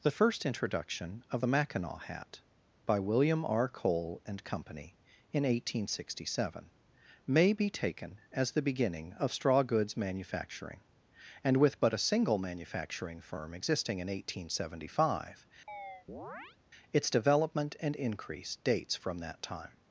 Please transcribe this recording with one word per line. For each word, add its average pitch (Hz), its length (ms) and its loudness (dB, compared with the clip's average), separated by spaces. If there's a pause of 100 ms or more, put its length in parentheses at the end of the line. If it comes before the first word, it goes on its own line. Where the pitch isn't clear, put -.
The 151 220 4
first - 220 0
introduction 95 800 -4
of 123 140 0
the 127 60 2
Mackinaw 120 560 0
hat - 400 -12 (420)
by 104 160 4
William 143 440 2
R. 113 220 2
Cole 85 580 0
and 101 200 -8
Company, 78 520 -8 (360)
in 143 120 2
eighteen 120 440 0
sixty - 380 -8
seven, 85 440 -4 (560)
may 160 240 6
be 208 180 0
taken 92 520 -4 (100)
as 131 220 0
the 147 100 0
beginning 98 560 -2
of 131 140 0
straw 135 300 4
goods 110 340 0
manufacturing, 92 840 -6 (600)
and 131 140 4
with 139 240 6
but 117 120 6
a 107 120 -2
single 185 340 2
manufacturing 87 800 -6
firm 80 340 -10
existing 98 460 0
in 90 100 -4
eighteen 95 400 -6
seventy 82 560 -2
five, 98 400 -4 (1500)
its - 180 2
development 147 720 2
and 147 160 -2
increase 107 600 -6
dates - 400 0
from 87 220 -6
that 82 220 -8
time. 82 360 -10 (140)